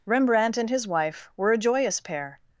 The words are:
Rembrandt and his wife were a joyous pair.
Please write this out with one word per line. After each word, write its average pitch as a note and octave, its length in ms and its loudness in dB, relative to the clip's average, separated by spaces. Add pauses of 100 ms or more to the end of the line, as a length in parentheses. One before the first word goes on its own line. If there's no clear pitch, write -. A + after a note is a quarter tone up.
Rembrandt A3+ 520 2
and A#3 120 -2
his B3 180 -2
wife D#3 500 -2
were G3 140 2
a A3+ 60 2
joyous A#3+ 440 0
pair. C#3+ 400 -8 (180)